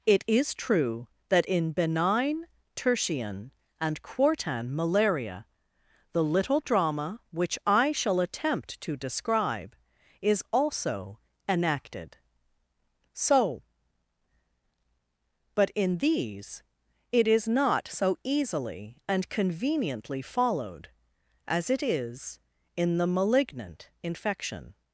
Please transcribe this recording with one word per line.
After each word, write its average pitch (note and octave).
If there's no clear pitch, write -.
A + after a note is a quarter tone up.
It G3
is A#3
true A#2+
that F3
in E3
benign G3+
tertian B2
and D#3
quartan C#3
malaria E3
the E3
little F#3+
drama E3
which E3+
I A#3+
shall F#3+
attempt F#3+
to D3+
describe C3
is G#3
also A#2+
enacted; D#3
so A3+
but G3
in F#3
these D3
it A#3
is A3
not A3+
so F#3+
easily B2
and F#3+
conveniently F3+
followed C#3
as E3+
it C4
is B2+
in F3
the F3
malignant F3+
infection. E3+